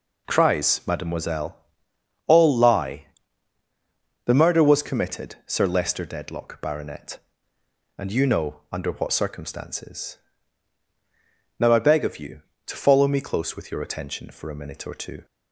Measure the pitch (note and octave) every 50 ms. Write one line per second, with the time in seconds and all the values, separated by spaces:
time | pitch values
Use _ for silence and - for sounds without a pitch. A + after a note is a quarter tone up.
0 | _ _ _ _ _ - - - E3 D3 F#2+ D2+ D2+ - - - _ - F2 E2
1 | F#2 E2+ E2+ E2+ E2 E2+ D#2+ D#2 D2+ E2 - _ _ _ _ _ _ _ _ _
2 | _ _ _ _ _ - D#3 E3+ E3 D3+ C3+ A#2 A#2+ A#2+ A2+ F2 C#2+ C2+ C#2 D2
3 | - _ _ _ _ _ _ _ _ _ _ _ _ _ _ _ _ _ _ _
4 | _ _ _ _ _ - B2 C3+ D#3 F3 E3+ E3 D#3 D3 D3 C#3+ - - C#3 A2+
5 | F#2 - - - C#2 - - _ _ - - - G#2 F2+ F2 F#2 F2 - - -
6 | F2 D#2 F2 D2+ D2 - D#2+ D2+ - - - _ - D#2 D2+ D2+ D2 D2 D2 -
7 | - - - - _ _ _ _ _ _ _ _ _ _ _ _ _ _ _ -
8 | G2 F#2+ G2+ B2 C#3 C3+ A2 E2+ D#2 D2 D2 - _ _ - F#2+ E2+ F#2 D#2+ -
9 | A2 G#2 - - G2+ G2 - - D#2 - - - - - - - - - - -
10 | - - - _ _ _ _ _ _ _ _ _ _ _ _ _ _ _ _ _
11 | _ _ _ _ _ _ _ _ _ _ _ _ A#2+ A#2 A#2 A2+ A2 C#3+ D#3 D#3
12 | B2 G2 - - D2+ - - D#2+ _ _ _ _ _ - - - - C#3+ C#3 C#3
13 | C#3 C#3 C#3 C#3 - - - E2+ D#2 - - E2 E2+ - E2 D2+ D2 - - E2
14 | D2 C#2+ - - - - - - - D#2 D2 D2+ D2 C#2+ C#2 - - D2+ D2 -
15 | - - C#2 - - _ _ _ _ _